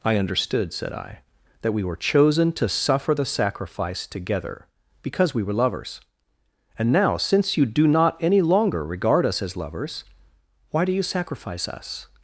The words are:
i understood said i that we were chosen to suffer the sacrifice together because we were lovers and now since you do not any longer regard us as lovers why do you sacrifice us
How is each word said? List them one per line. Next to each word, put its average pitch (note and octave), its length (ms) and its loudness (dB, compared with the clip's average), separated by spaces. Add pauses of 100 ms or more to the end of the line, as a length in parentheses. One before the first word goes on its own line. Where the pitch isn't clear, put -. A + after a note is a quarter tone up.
i A2 140 2
understood F#2+ 560 -2
said - 200 -8
i - 280 -10 (420)
that A2+ 100 0
we G#2 120 0
were F2 120 -2
chosen D3+ 580 4
to A2+ 140 0
suffer - 460 0
the C#3 120 0
sacrifice F#2 800 -4
together F#2+ 600 -6 (360)
because E3+ 320 0
we G#2+ 100 0
were G2+ 100 -2
lovers G#2 460 -2 (800)
and A#2 140 2
now D3 260 4
since - 400 0
you C#3+ 80 4
do D3+ 220 2
not D#3+ 340 4
any F#3 200 4
longer E3+ 420 2
regard A2 420 2
us G2+ 160 -2
as F#2 140 -6
lovers E2+ 480 -8 (680)
why D#3+ 140 0
do F#3 80 0
you F#3+ 100 0
sacrifice D3 680 -6
us - 400 -14 (160)